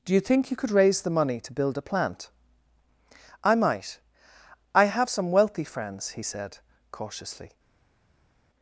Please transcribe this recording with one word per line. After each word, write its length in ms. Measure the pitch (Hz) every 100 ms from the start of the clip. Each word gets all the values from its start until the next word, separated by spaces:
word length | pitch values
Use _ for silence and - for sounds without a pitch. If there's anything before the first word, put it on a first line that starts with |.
Do 120 | -
you 40 | 190
think 300 | 190 262 262
you 80 | 247
could 140 | 240
raise 320 | 202 190 196
the 80 | 180
money 280 | 165 143 120
to 120 | -
build 240 | - 139 135
a 40 |
plant?" 500 | - 196 120 90 - _ _ _ _ _ _ _ _ - - -
"I 100 | 196
might. 460 | 233 185 104 - - _ _ _ - - - _
I 120 | 190
have 260 | 202 202 247
some 240 | - 180
wealthy 320 | 185 214 -
friends," 460 | 147 - 104 98 -
he 120 | -
said, 380 | 107 104 101 - _ _ _
cautiously. 640 | - 107 - - - - _ _ _ _ _ _ _ _ _ _ _